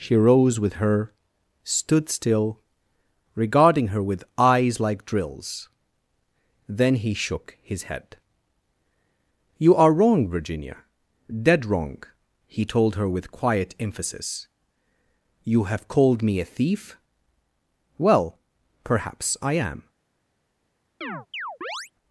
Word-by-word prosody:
She 120 - 0
rose 125 +2 +5
with 105 -3 -1
her, 105 0 -1 0.5
stood 155 0 +1
still, 110 -1 -1 0.8
regarding 145 +3 +4
her 105 +1 -3
with 100 -2 -4
eyes 125 -1 +4
like 105 -2 -3
drills. 90 -10 -6 1.0
Then 125 +6 +2
he 110 -3 -3
shook 100 - -6
his - - -8
head. - - -12 1.4
"You 170 +3 +7
are 160 -1 +7
wrong, 200 - +4
Virginia, 80 -5 -8 0.7
dead 165 -4 +4
wrong," 85 -10 -4 0.5
he 110 - -4
told 110 -3 +1
her 100 0 -2
with 90 0 -5
quiet 95 -7 -2
emphasis. 110 -4 -7 1.0
"You 115 -1 +1
have 105 +2 -6
called 130 -5 +3
me 105 -4 0
a 90 - -4
thief? 195 - -4 1.0
Well, - - +3 0.4
perhaps - - -2
I - - -3
am. - - -3
110 Hz, 105 wpm, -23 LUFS, 100-125 Hz, 1.4 s, You